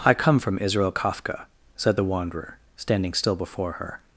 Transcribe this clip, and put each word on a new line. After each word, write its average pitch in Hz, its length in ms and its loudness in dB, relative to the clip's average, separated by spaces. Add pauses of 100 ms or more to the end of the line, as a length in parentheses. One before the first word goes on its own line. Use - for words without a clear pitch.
"I 127 120 6
come 147 240 4
from 98 180 -2
Israel 98 340 2
Kafka," - 540 -4 (320)
said 104 220 2
the 101 80 2
Wanderer, 87 540 -4 (180)
standing 95 380 0
still 107 200 0
before 90 400 -4
her. - 240 -10 (180)